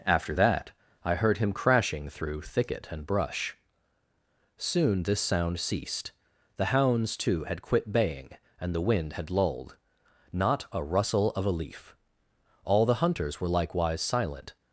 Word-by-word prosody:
After -, -, +2 dB
that -, -, +3 dB, 0.3 s
I 85 Hz, 0 st, +1 dB
heard 105 Hz, +2 st, +2 dB
him 105 Hz, -3 st, +1 dB
crashing 100 Hz, -, +3 dB
through 75 Hz, +1 st, -6 dB
thicket -, -, -3 dB
and 75 Hz, -1 st, -9 dB
brush. -, -, -1 dB, 1.0 s
Soon 140 Hz, -, +2 dB
this 100 Hz, +3 st, +1 dB
sound 85 Hz, 0 st, 0 dB
ceased. 85 Hz, -, -3 dB, 0.5 s
The -, -, 0 dB
hounds, 125 Hz, -4 st, +3 dB
too, -, -, 0 dB
had -, -, -5 dB
quit 105 Hz, -, 0 dB
baying 80 Hz, -, 0 dB, 0.3 s
and 90 Hz, -1 st, -4 dB
the 85 Hz, -, 0 dB
wind 85 Hz, -6 st, +1 dB
had 85 Hz, 0 st, -7 dB
lulled. 95 Hz, -3 st, -1 dB, 0.6 s
Not -, -, +1 dB
a -, -, -2 dB
rustle 100 Hz, +6 st, +2 dB
of 95 Hz, -, -3 dB
a 100 Hz, -, +2 dB
leaf! 80 Hz, -4 st, -8 dB, 0.7 s
All 105 Hz, +4 st, +5 dB
the 125 Hz, +3 st, +2 dB
hunters 165 Hz, -, 0 dB
were 90 Hz, -, -2 dB
likewise 85 Hz, -1 st, 0 dB
silent. 75 Hz, -, -2 dB
90 Hz, 150 wpm, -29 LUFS, 80-110 Hz, 1.0 s, All